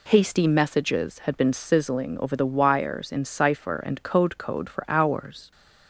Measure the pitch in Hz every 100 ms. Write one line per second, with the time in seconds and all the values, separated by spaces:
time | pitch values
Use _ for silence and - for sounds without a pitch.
0 | - 220 185 - 160 151 151 151 147 85
1 | 82 - - 139 131 127 - 160 147 127
2 | 131 82 135 135 135 135 139 139 73 -
3 | - - 139 - 147 147 - 82 - 135
4 | - 180 175 - - 73 82 - - 156
5 | 156 135 - - - _ _ _